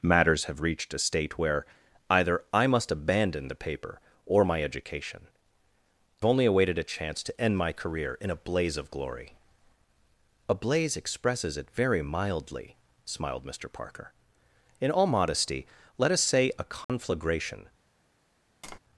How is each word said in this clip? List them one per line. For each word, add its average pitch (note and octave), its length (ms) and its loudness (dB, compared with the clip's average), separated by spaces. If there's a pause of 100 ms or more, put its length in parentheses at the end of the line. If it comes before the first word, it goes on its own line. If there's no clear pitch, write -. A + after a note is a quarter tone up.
Matters E2+ 440 4
have D2 160 -8
reached E2 320 -4
a D2 60 -4
state - 380 -2
where D2+ 280 0 (440)
either F2 420 4
I A2 160 4
must B2 240 2
abandon D#2+ 580 0
the C2 60 -8
paper - 460 -10 (240)
or G2 180 6
my E2 200 2
education. - 640 -8 (960)
Only B2+ 220 4
awaited F#2+ 320 4
a E2 40 -2
chance - 420 -8
to - 160 -8
end G#2+ 180 2
my E2 120 0
career D#2 500 -6
in G2 100 -4
a E2 40 -2
blaze F2 440 0
of C#2 100 -10
glory." B1+ 480 -8 (1120)
"A G#2 60 4
blaze D3 420 0
expresses G#2 580 -2
it D2 140 -8
very A#2 320 2
mildly," D#2 760 -4 (280)
smiled C2 400 -6
Mister - 240 -12
Parker. - 460 -14 (680)
"In C3+ 100 0
all F#3 140 4
modesty, D#2+ 600 0 (320)
let D3 120 4
us F3+ 100 2
say C3 360 4
a - 80 -6
conflagration!" D#2+ 1040 -4 (1300)